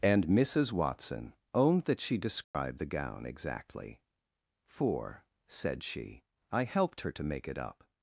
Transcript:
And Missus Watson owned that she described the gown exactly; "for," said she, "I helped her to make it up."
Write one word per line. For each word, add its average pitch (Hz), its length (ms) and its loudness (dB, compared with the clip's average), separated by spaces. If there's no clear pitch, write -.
And 101 240 6
Missus 120 460 4
Watson 65 640 -2
owned 160 320 6
that 143 140 2
she - 180 -2
described 69 640 -4
the 78 80 -2
gown 64 400 -6
exactly; 58 720 -10
"for," 64 600 -2
said - 380 -6
she, 53 400 -10
"I 120 100 0
helped 185 380 -2
her 78 100 -4
to - 120 -8
make 73 260 -4
it 69 80 -6
up." 58 260 -10